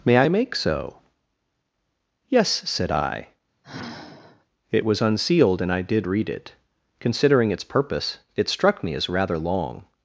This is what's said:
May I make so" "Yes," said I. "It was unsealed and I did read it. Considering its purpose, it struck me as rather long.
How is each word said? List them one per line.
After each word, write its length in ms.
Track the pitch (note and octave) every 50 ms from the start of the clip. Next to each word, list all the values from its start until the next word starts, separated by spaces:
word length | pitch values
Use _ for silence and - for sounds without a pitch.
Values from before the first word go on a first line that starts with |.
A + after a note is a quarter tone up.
| _
May 140 | B2+ A#2+
I 120 | B2 C3+ D#3
make 260 | F3+ G#3 B3+ - -
so" 420 | - - - D#2 C#2+ C2 - - - _ _ _ _ _ _ _ _ _ _ _ _ _ _ _ _ _ _ _ _ _ _ _ _ _ _
"Yes," 340 | C4+ A#3+ G3+ - - - -
said 260 | - - - F#2 E2
I. 360 | D#2 D2+ C#2+ C2 G#1+ A1 - - _ _ _ _ _ _ _ - - - - A#2 - - - - - - - - _ _ _ _ _ _ _ _
"It 140 | - G#2+
was 180 | - A2 G#2 -
unsealed 600 | A#2+ A2 G#2+ G#2 - - E3+ E3+ C3+ G2 F#2 F2
and 100 | F#2 F2
I 100 | F2+ F2+
did 260 | F2+ F2+ A2 A2 F#2
read 240 | F2 F#2+ G#2+ G#2+ -
it. 240 | A1+ - - - - _ _ _ _ _ _ _ _ _
Considering 520 | - A#2+ A2+ - - C#3+ C#3+ B2+ A#2 G#2+
its 140 | F#2 - -
purpose, 540 | _ - C3 C#3+ - E2 D2 - - - - _ _ _
it 100 | - G#2
struck 340 | - - - - G3 G3+ -
me 120 | - F2 C#2+
as 160 | C2 D2 -
rather 280 | F2 F#2 G2 F2+ F2
long. 460 | D#2 D#2+ E2+ F#2 F#2+ E2 B1+ A1+ - F#2+ _ _ _